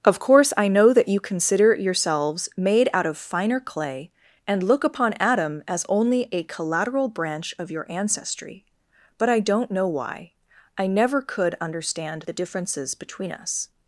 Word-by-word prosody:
Of 205 -4 +5
course, 280 +2 +7
I 205 0 +4
know 205 +5 +7
that - - +5
you 200 0 +1
consider 200 +4 +3
yourselves 160 -4 -1
made 205 +7 +3
out 185 -2 +2
of 160 -1 -3
finer 205 +12 -2
clay 155 - -8 0.4
and 200 -2 0
look 250 +8 +3
upon 245 -7 +1
Adam 155 -12 +1
as 175 -1 -3
only 240 +5 +1
a 175 -2 -3
collateral 165 +13 -2
branch 165 -5 -6
of 175 - -8
your 160 -1 -7
ancestry; 200 +5 -4 0.5
but 230 - +1
I 235 -2 +4
don't 215 +3 0
know 190 -1 -1
why. 175 +4 -7 0.5
I 195 -1 -1
never 240 +8 +2
could 185 -9 -2
understand 160 -1 -6
the 170 - -8
differences 180 -6 -5
between - - -10
us." - - -5
190 Hz, 165 wpm, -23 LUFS, 165-220 Hz, 0.5 s, course